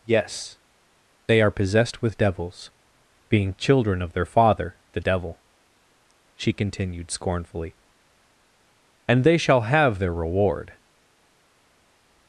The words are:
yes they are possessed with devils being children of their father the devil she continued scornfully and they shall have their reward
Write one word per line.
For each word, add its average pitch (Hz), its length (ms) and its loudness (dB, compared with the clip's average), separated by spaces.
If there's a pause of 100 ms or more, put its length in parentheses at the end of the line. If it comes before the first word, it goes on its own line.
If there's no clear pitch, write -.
yes - 540 -2 (680)
they 113 140 4
are 104 100 4
possessed 107 500 0
with 113 180 -4
devils 90 540 -4 (580)
being 98 260 0
children 110 460 0
of 87 120 -6
their 87 120 -2
father 101 540 2 (140)
the 107 80 -6
devil 90 420 -4 (960)
she - 180 -4
continued 92 600 -6
scornfully 87 640 -8 (1300)
and 123 160 4
they 165 140 6
shall 131 240 2
have 123 380 0
their 90 140 -2
reward 85 600 -2 (1500)